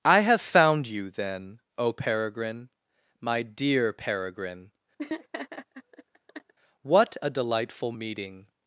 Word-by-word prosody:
I 195 - +9
have 230 +1 +5
found 155 -6 +6
you, 100 -3 -7
then! 95 +3 -8 0.2
O 120 -1 0
Peregrine, 110 +2 -4 0.5
my 115 0 -1
dear 120 0 0
Peregrine, 95 -1 -6 2.1
what 225 - +5
a 145 - -2
delightful 120 -3 -3
meeting!" 105 -4 -9
115 Hz, 95 wpm, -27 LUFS, 100-125 Hz, 2.1 s, I